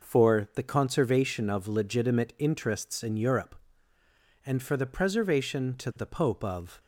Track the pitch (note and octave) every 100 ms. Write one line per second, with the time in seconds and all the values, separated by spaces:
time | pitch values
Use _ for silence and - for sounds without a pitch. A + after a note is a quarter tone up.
0 | - B2+ A2+ A2 G2+ - B2+ D3 C3+ D3
1 | B2 C3 C3 - G#2 G2+ G2 G#2+ G2+ A#2+
2 | A#2+ A#2+ A#2 - D3 D#3 A#2 G2+ - -
3 | A#2 G#2+ A#2+ B2 - - _ _ _ _
4 | _ _ _ _ C3+ C3 - C#3 C3 -
5 | F#3+ G#3+ G3+ C#3+ C3 C#3+ B2+ B2+ B2+ -
6 | G#2+ - D3+ G2+ G#2+ F2+ F2 -